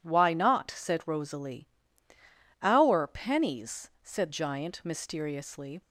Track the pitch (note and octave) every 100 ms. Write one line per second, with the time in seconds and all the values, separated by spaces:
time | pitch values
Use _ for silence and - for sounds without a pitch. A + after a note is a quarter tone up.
0 | E3+ E3+ F3 E3 G#3 C4 - - - E3
1 | - D#3 D3 D3 C#3 B2 - _ _ _
2 | _ _ - _ _ _ F#3+ B3 D4+ F3
3 | C#3+ - A3 D4 C4+ B2 A2+ - - _
4 | - - E3+ - D3+ C#3 D#3+ - E3+ D#3+
5 | - E3 D3+ C#3+ - - C#3 E3 _